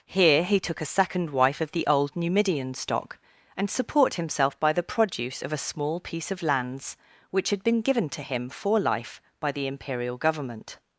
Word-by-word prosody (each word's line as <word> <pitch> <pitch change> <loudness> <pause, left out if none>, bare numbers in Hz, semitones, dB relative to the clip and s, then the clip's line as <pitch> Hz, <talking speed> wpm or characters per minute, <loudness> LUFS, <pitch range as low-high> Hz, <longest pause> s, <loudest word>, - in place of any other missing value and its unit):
Here 165 -5 +6
he 200 +2 +3
took 165 -3 -5
a - - -2
second 180 +1 +1
wife 135 +2 +3
of 155 -2 -2
the 170 - -2
old 145 -1 +3
Numidian 170 -6 +1
stock, - - -4 0.4
and 200 +2 -1
support 260 +5 +2
himself 145 -5 0
by 155 0 +4
the 175 - 0
produce 175 - -1
of - - -6
a 155 - -1
small 150 +4 -3
piece 165 +1 -6
of 190 -1 -4
lands 135 -3 -2 0.3
which 190 +2 0
had 200 -1 0
been 230 +1 +2
given 235 - +1
to 150 -3 -7
him 125 -3 -4
for 210 +9 +1
life 125 - -2 0.2
by 145 -1 0
the 140 -1 -3
imperial 125 -2 -5
government. 145 -8 -3
155 Hz, 190 wpm, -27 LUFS, 135-190 Hz, 0.4 s, Here